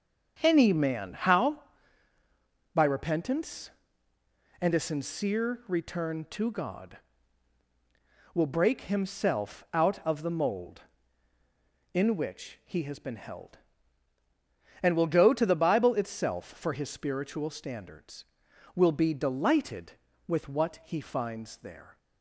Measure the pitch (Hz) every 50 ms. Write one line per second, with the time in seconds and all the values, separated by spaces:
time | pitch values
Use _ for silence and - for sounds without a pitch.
0 | _ _ _ _ _ _ _ - - 330 330 302 247 208 180 156 147 135 127 110
1 | 98 92 - - - 185 180 180 226 294 302 - - _ _ _ _ _ _ _
2 | _ _ _ _ _ _ _ _ _ _ _ _ _ _ _ 170 156 147 139 135
3 | - 156 156 160 170 - 262 311 320 - - - - - _ _ _ _ _ _
4 | _ _ _ _ _ _ _ _ _ _ _ - 180 175 165 160 - - 160 143
5 | 131 - - - 208 202 202 220 226 240 247 240 - - 180 170 165 - - 175
6 | 165 160 160 160 156 - - - 214 240 214 202 147 110 90 - 92 87 - -
7 | _ _ _ _ _ _ _ _ _ _ _ _ _ _ _ _ _ _ _ _
8 | _ _ _ _ _ - _ 170 160 143 131 165 175 220 262 - - - 202 202
9 | 196 185 - - - 190 139 107 104 - - - - _ - 165 160 190 196 -
10 | - 160 156 143 151 170 170 160 151 127 101 90 90 78 - - - _ _ _
11 | _ _ _ _ _ _ _ _ _ _ _ _ _ _ _ _ _ _ _ 180
12 | 196 226 220 170 143 98 92 - - - - _ _ _ - 175 143 143 143 143
13 | _ 139 117 107 - - 95 90 87 - - - _ _ _ _ _ _ _ _
14 | _ _ _ _ _ _ _ _ _ _ _ _ _ _ - - - 180 170 165
15 | 165 160 143 175 180 226 277 - 247 180 180 151 165 165 196 233 214 247 233 208
16 | 196 - - - 180 127 90 90 - - - - - 170 127 120 143 - - -
17 | - 143 135 135 139 - - 156 147 156 - - - 143 123 110 95 85 80 78
18 | _ - - - - _ _ _ _ _ _ - - - _ 175 180 170 151 139
19 | 160 160 156 131 156 135 127 131 160 233 320 311 - - 113 90 85 - - _
20 | _ _ _ _ _ - 170 156 - - 139 147 160 170 - - - - 175 151
21 | - - - 139 120 117 113 113 110 - - _ - 101 82 - - - - _
22 | _ _ _ _